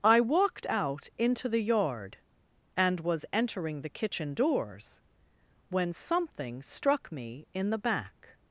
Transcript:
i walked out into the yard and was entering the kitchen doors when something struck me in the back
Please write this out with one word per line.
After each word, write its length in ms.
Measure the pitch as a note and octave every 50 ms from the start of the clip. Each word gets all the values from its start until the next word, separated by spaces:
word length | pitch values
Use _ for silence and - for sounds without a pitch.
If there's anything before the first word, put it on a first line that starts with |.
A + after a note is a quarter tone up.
| -
i 160 | A3 A3+ A#3
walked 460 | A#3+ A3+ C#4+ F4 G4+ F#4+ _ - -
out 420 | - A3+ G#3+ E3+ C#3 C#3 D3 - - _
into 300 | - A#3 A#3+ B3 - -
the 140 | A#3+ A3 A#3
yard 560 | G#3+ G#3 A#3 A3 F#3 C#3+ B2 A2+ G2+ F#2+ - - _ _ _ _ _ _ _ _ _ _ _
and 240 | - F#3 F#3 F#3 E3+
was 240 | D#3+ E3+ E3+ D#3 - -
entering 500 | - A3 A#3+ A#3 - G3 E3 D#3+ D3+ D3
the 80 | C3+ D3+
kitchen 440 | _ - A3+ G#3 - - D#3 D3 C#3+
doors 680 | C#3+ B3+ E4 D4 E3 A#2 G#2 G2 G2+ - - - - _ _ _ _ _ _ _ _ _ _ _ _ _ _
when 240 | F3+ F#3 F3 F3 E3+
something 720 | - - - E4 F4+ F4 - _ - C3+ A#2+ A#2+ B2+ -
struck 480 | - - - - C#4 C#4+ C#4 - -
me 360 | D#3+ C#3 A#2+ A2+ A#2 C#3 - _ _
in 160 | F#3 F#3+ G#3
the 80 | A3
back 600 | G#3+ - A#3+ G#3 C#3 F#2+ - _ _ - - - _ _ _